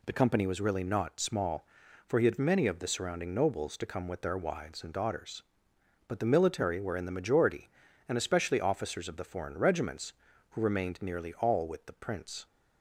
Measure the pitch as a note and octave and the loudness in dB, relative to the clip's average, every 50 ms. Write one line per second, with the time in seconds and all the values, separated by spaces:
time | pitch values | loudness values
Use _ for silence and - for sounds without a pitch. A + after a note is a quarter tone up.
0 | - - - - C3+ A#2 - G#2+ G2 F#2+ F#2 F2 G2+ G#2+ F#2+ F#2+ F2+ F#2 G#2 G2+ | -6 -6 2 4 4 4 6 2 2 2 0 0 0 0 0 0 -2 0 0 0
1 | F2 - _ - - - A#2 G#2 G2 F2 D#2+ D2 _ _ _ - - - - - | 0 -2 _ -6 -6 -2 -2 -2 0 -2 -4 -6 _ _ _ -20 -20 -20 -20 -20
2 | _ _ - A#2+ A#2 A#2 - - C3+ D#3 F#3+ G3 D3 G2+ F2 F2 F2+ F2 - - | _ _ 2 4 4 4 4 4 2 2 4 4 2 2 0 -2 -4 -6 -4 -4
3 | F#2+ F2+ E2+ E2+ E2+ F2 F#2 A2 D3 D#3+ A#2 D#2+ D2+ D2 - - - - - F#2+ | -4 -6 -6 -6 -6 -4 0 2 2 2 2 0 -6 -6 -4 -8 -8 -6 -6 -6
4 | F2+ F2 F2+ - - F2 F2+ F#2 F2 D#2 D2+ D#2 D#2 D#2 D#2 - - E2 - F#2+ | -4 -6 -6 -4 -4 -4 -4 -2 -4 -6 -6 -6 -12 -14 -14 -12 -12 -8 -4 -2
5 | G2+ A2+ A2+ - - - - - _ _ _ _ _ _ _ _ _ _ _ _ | -2 -2 -2 -4 -10 -12 -16 -16 _ _ _ _ _ _ _ _ _ _ _ _
6 | _ - A#2+ - A2+ A2+ C3+ E3 F#3+ F3+ F3+ - A2+ F2 E2+ F#2 G2+ F#2+ F2 F2+ | _ -10 -6 -2 2 6 6 6 6 4 4 2 0 0 0 0 -2 -2 -2 -2
7 | F2+ F#2 F#2 F#2 F2+ G#2 C3 E3 D#3 G2+ D2+ - - _ _ _ _ _ _ _ | -2 -4 -6 -4 0 4 6 6 6 6 2 -2 -14 _ _ _ _ _ _ _
8 | _ - B2 A#2 - - F3+ F3 - - C#3+ A#2 - F#2+ G2 - G#2+ - - - | _ -4 -2 -2 0 2 2 2 2 2 0 2 2 2 0 0 -4 -8 -6 -8
9 | E2 F2+ E2 E2+ F2+ - - F#2 D#2 C#2+ C#2+ E2 A#2+ F3+ F#3 E3+ C3 E2 C#2 C2+ | -8 -8 -8 -8 -10 -8 -8 -8 -8 -8 -4 2 2 2 4 2 -2 -4 -4 -8
10 | - - _ _ _ _ _ _ _ _ - A2+ A2 G#2+ G2+ G2 F#2 F2+ F2 - | -12 -14 _ _ _ _ _ _ _ _ -2 0 2 2 2 2 0 -2 -4 -4
11 | G#2 F#2 F2 F2 E2 E2 E2+ - A2+ A#2 A2+ F2+ E2 E2 D#2+ - _ - - _ | -6 -4 -4 -4 -6 -8 -4 0 0 2 2 2 0 -4 -6 -10 _ -18 -18 _
12 | - - A2 E2 D#2 - - - - _ _ _ _ _ _ _ | -6 -6 -6 -6 -8 -12 -14 -14 -14 _ _ _ _ _ _ _